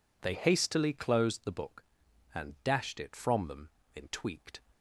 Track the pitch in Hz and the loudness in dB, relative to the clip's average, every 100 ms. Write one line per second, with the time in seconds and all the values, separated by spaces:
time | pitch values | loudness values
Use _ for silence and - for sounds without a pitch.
0 | _ _ 92 95 165 180 - 160 151 143 | _ _ -4 2 4 4 2 2 0 -2
1 | - 117 113 - - 87 80 - _ _ | 2 4 4 0 -6 -6 -8 -10 _ _
2 | _ _ _ 82 73 71 - 135 - - | _ _ _ -10 -8 -4 0 0 0 -8
3 | 73 - - 117 80 69 76 _ _ - | -10 -4 2 2 0 -8 -14 _ _ -16
4 | 76 - 110 85 - - _ _ | -12 -6 -6 -8 -14 -20 _ _